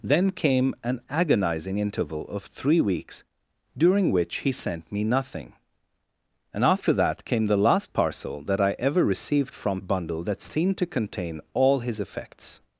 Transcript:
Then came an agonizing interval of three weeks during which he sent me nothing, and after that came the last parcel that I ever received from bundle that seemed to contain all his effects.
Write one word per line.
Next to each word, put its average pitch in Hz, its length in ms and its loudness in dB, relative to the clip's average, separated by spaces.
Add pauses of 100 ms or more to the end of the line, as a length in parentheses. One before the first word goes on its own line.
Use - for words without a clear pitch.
Then 170 280 2
came 135 420 2 (100)
an 123 260 -2
agonizing 98 680 0
interval 85 500 -2
of 101 180 -6
three 156 360 0
weeks 95 420 -2 (540)
during 180 340 4
which 87 260 0
he 139 140 0
sent 87 400 -2
me 104 120 -2
nothing, 110 500 -2 (1000)
and 110 120 0
after 175 280 2
that 90 300 0
came 110 220 0
the 101 120 2
last 123 360 2
parcel 76 500 -2
that 98 160 0
I 98 200 2
ever 147 260 2
received 127 480 0
from 95 280 -2
bundle 90 440 -2
that 98 180 -4
seemed 185 360 0
to - 80 0
contain 92 560 -4 (140)
all 131 240 4
his 117 200 -4
effects. - 640 -8 (180)